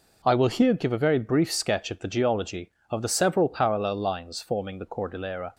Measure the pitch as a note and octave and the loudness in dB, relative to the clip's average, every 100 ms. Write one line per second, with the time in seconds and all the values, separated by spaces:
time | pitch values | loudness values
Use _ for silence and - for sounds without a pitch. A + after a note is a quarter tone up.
0 | _ _ B2+ B2 B2+ - B3+ G3 C3 A#2 | _ _ 2 4 2 4 4 4 0 0
1 | D3+ D3 A2 C3+ E3 - - G2+ - - | 2 2 2 2 2 -2 -2 -2 -4 -8
2 | F#2+ A2 B2 A2 F2+ F2+ F2 _ _ A#2 | -4 0 2 0 -4 -8 -12 _ _ -4
3 | A#2 - F#3 F3+ E3 - A#2+ G#2 G2+ G2+ | -2 2 2 4 0 2 2 2 0 0
4 | G2+ F2+ E2+ E2+ - G#2+ F#2+ F#2+ F2+ - | -2 -4 -8 -14 -6 -6 -4 -10 -10 -8
5 | F#2+ F#2 F#2+ F#2 F2+ | -6 -6 -8 -8 -8